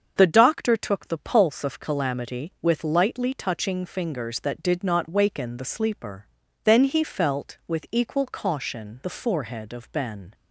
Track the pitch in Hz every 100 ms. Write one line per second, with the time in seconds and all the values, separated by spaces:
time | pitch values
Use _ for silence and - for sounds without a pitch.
0 | _ - 180 220 247 - - 226 - 202
1 | - 156 - 233 170 - 139 - - 143
2 | 135 127 120 123 156 _ 170 160 156 160
3 | 202 - 254 - - 175 - 185 180 -
4 | 170 127 117 113 143 - 185 180 190 175
5 | - 185 202 - 120 120 131 - 220 208
6 | 107 98 - _ _ _ - 233 269 311
7 | 311 - 160 139 - - - 165 - 233
8 | 233 277 269 - 196 147 - 113 104 123
9 | - - 240 175 113 120 110 120 - 147
10 | 123 104 95 _ _